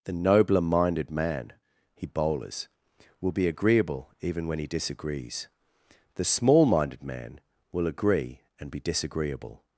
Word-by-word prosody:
"The 95 - -6
nobler 95 +2 +5
minded 85 -1 +1
man," 80 -4 -3 0.4
he - - -9
bowlers, 80 -1 -3 0.5
"will 95 0 -1
be 95 -2 +1
agreeable 100 - +2
even 85 -1 -4
when 80 -1 -3
he 75 - -5
disagrees; 75 -5 -5 0.7
the 90 - -3
small 130 - +7
minded 75 - +1
man 65 -3 -11 0.3
will 85 -1 -2
agree 75 -6 0 0.2
and 70 -1 -11
be - - -8
disagreeable." 75 -4 -4
85 Hz, 135 wpm, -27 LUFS, 75-95 Hz, 0.7 s, small